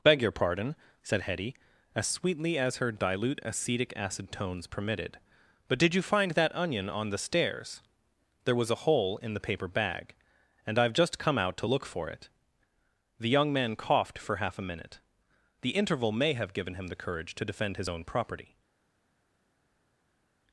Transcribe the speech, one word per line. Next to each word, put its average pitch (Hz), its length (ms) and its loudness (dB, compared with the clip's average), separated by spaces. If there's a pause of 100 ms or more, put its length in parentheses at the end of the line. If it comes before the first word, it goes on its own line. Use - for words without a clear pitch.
"Beg 147 200 8
your 104 80 4
pardon," 98 440 0 (280)
said 101 180 0
Hetty, 95 340 -6 (380)
as 110 140 -2
sweetly 170 500 -2
as 127 200 0
her 120 140 0
dilute 104 520 0
acetic 120 520 -2
acid 98 360 -6
tones 90 340 -4
permitted, - 540 -4 (480)
"but 131 100 2
did 165 160 6
you 190 80 2
find 196 300 2
that 160 240 2
onion 131 340 -2
on 107 200 -2
the 101 100 -2
stairs? - 640 -2 (600)
There 123 100 4
was 117 160 2
a 113 120 0
hole 110 340 4
in 110 180 -4
the 101 40 -2
paper 95 280 -2
bag; 95 480 -2 (500)
and 110 140 2
I've 120 140 4
just - 260 2
come 147 180 2
out 92 200 0
to 107 100 -2
look 127 200 0
for 80 240 -6
it." - 200 -12 (920)
The 117 100 -2
young 143 220 4
man 123 240 0
coughed - 420 2
for 107 200 -4
half 95 200 -4
a 95 120 -6
minute. - 320 -12 (600)
The 123 140 -4
interval 143 380 2
may 139 200 2
have 113 200 -4
given 90 220 -6
him 92 120 -8
the 87 80 -8
courage 82 400 -8
to - 100 -4
defend 101 300 -4
his 92 140 -4
own 85 160 -6
property. - 520 -6 (2000)